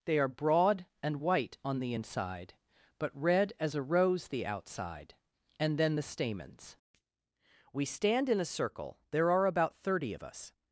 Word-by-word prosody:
They 160 -3 +2
are 135 - +4
broad 170 - +3
and 150 -1 -2
white 180 +4 +1
on 135 -1 -2
the 125 -2 -3
inside, 95 -5 -6 0.4
but - - -4
red 180 +8 +3
as 155 -1 -2
a 145 - -1
rose 180 +4 +3
the 130 -4 -4
outside." 90 -5 -8 0.4
And 155 0 +1
then 155 -1 +3
the 150 - 0
stamens." 110 -8 -7 1.0
We 140 +1 -1
stand 220 - +1
in 220 -4 +4
a 175 - 0
circle. - - -5
There 165 +3 +3
are 190 +2 +5
about 170 -4 +2
thirty 180 - -1
of - - -12
us. - - -12
155 Hz, 170 wpm, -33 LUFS, 130-180 Hz, 1.0 s, are